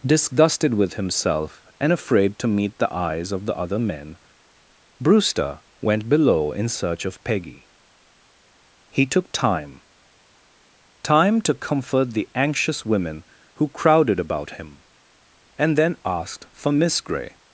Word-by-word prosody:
Disgusted 155 +1 +3
with 100 -4 0
himself 90 -6 -2 0.2
and 150 +5 +3
afraid 100 - +1
to 120 - -2
meet 100 -1 -1
the - - +1
eyes 85 +1 -4
of 100 0 -5
the 110 - -2
other 90 +3 -4
men, 80 -9 -5 0.8
Brewster 200 +10 +3 0.2
went 110 +1 -1
below 135 - +4
in 105 +8 -3
search 85 -6 -3
of 95 -1 -8
Peggy. 105 -7 -6 1.2
He 135 - +2
took 180 +7 -1
time 75 - -2 1.2
time 195 +9 +4
to - - +1
comfort 130 -3 -2
the 110 - -2
anxious 145 +3 0
women 90 -8 -2 0.3
who 150 - 0
crowded 155 - +4
about 85 - -5
him 75 -3 -15 0.8
and 150 0 +2
then 160 +2 +3
asked - - -5
for 145 - -3
Miss 155 +3 +3
Gray. - - -8
110 Hz, 135 wpm, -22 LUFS, 90-150 Hz, 1.2 s, below